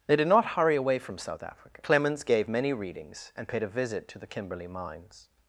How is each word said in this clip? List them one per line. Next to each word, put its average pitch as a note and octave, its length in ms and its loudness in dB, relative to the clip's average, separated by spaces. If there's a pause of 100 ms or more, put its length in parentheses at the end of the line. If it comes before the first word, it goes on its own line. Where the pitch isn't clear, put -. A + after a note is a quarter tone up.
They D3 80 8
did D3+ 120 2
not G#3+ 180 8
hurry D#3+ 300 2
away C3 240 0
from F#2+ 180 -10
South E2 240 -8
Africa. - 400 -16
Clemens D3 420 2
gave A2 260 2
many B2+ 260 0
readings E2+ 640 -10
and A#2 100 -10
paid A2 160 -2
a G#2 40 -4
visit A2+ 420 -4
to - 80 -16
the G2+ 100 -14
Kimberley F2+ 400 -8
mines. F2 640 -12 (180)